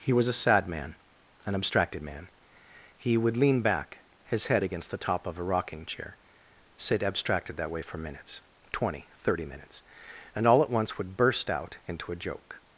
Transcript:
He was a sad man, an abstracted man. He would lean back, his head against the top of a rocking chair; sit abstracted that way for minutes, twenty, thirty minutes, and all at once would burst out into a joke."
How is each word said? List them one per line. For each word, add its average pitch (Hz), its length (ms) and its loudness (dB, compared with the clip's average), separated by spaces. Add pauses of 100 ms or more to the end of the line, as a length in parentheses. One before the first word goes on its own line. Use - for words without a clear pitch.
He 131 100 2
was 120 140 6
a 123 60 0
sad 101 340 4
man, 80 280 -6 (500)
an 101 80 -2
abstracted 98 500 0
man. 73 280 -12 (680)
He 117 200 0
would 113 200 2
lean 135 260 4
back, 95 360 -2 (260)
his - 220 -2
head 110 160 2
against 87 300 -4
the - 40 -4
top - 300 -2
of 85 100 -8
a 87 60 -6
rocking 90 420 -2
chair; - 320 -12 (600)
sit 104 260 0
abstracted 98 540 -2
that 80 120 -4
way 80 140 -4
for - 140 -10
minutes, 80 440 -10 (300)
twenty, 78 360 -4 (180)
thirty 82 200 0
minutes, 69 380 -14 (540)
and 110 100 4
all 127 160 8
at 131 80 0
once 110 260 0
would 95 200 -8
burst 123 340 2
out 80 340 -4
into 82 280 -8
a 87 40 -6
joke." - 440 -10 (160)